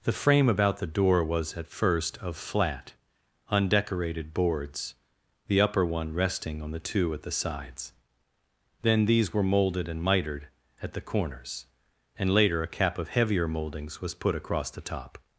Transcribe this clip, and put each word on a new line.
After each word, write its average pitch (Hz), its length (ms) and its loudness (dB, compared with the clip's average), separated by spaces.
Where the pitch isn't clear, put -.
The 120 80 0
frame 143 380 4
about 101 280 2
the 90 100 -4
door 92 360 4
was 82 320 -2
at 80 120 -8
first 85 560 -2
of 87 120 -6
flat, 80 580 -2
undecorated 90 840 0
boards, 80 640 -2
the 98 160 4
upper 104 240 4
one 82 260 -2
resting 80 520 -2
on 76 100 -6
the 82 80 -6
two 87 320 0
at 73 120 -6
the 73 80 -6
sides. 71 600 -8
Then 110 240 4
these 110 300 4
were 104 80 2
molded 95 480 2
and 82 120 -6
mitered 85 420 0
at - 120 -8
the 98 80 -6
corners, 71 640 -6
and 95 140 2
later 95 300 4
a 80 120 -6
cap 92 240 0
of 82 120 -6
heavier 107 360 2
moldings 78 540 -6
was 87 140 -6
put 87 220 0
across 78 340 -4
the - 100 -12
top. - 380 -10